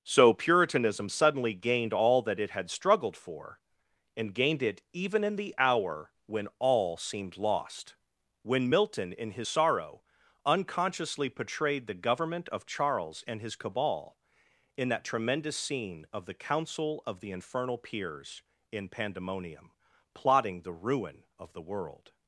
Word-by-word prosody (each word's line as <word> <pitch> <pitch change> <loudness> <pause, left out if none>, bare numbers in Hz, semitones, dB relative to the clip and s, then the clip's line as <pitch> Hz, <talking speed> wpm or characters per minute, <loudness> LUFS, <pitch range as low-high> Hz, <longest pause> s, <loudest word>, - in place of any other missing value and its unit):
So 115 - +9
Puritanism 115 - +4
suddenly 130 - +4
gained 115 +3 +1
all 125 +3 +6
that - - -2
it 105 - -2
had 95 -4 -5
struggled - - +3
for, - - -14 0.6
and 110 -3 -4
gained 135 +4 +3
it - - -1
even 200 +4 0
in 205 0 0
the 205 0 -5
hour 125 -12 +2
when 105 -1 -4
all 115 -10 +3
seemed 95 -3 -7
lost, 105 +2 -3 0.5
when 125 +1 +1
Milton 205 - +2
in 110 +3 -8
his - - -6
sorrow - - +1 0.4
unconsciously 165 -3 0
portrayed 145 -3 -2
the - - -6
government 165 - -1
of - - -6
Charles 145 - -2
and 115 -2 -7
his 115 -1 -8
Cabal - - -3 0.6
in 125 -2 -1
that 115 -2 -1
tremendous 130 +7 -1
scene 100 - -4
of 105 -4 -8
the 95 - -9
council 155 - -3
of 90 - -7
the 105 - -10
infernal 120 +7 -4
peers 100 -12 -9 0.3
in 100 -3 -6
Pandemonium, 95 -6 -7 0.4
plotting 130 -10 +3
the 90 - -9
ruin 120 +11 -4
of - - -16
the - - -13
world. 100 +5 -9
120 Hz, 145 wpm, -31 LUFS, 100-145 Hz, 0.6 s, So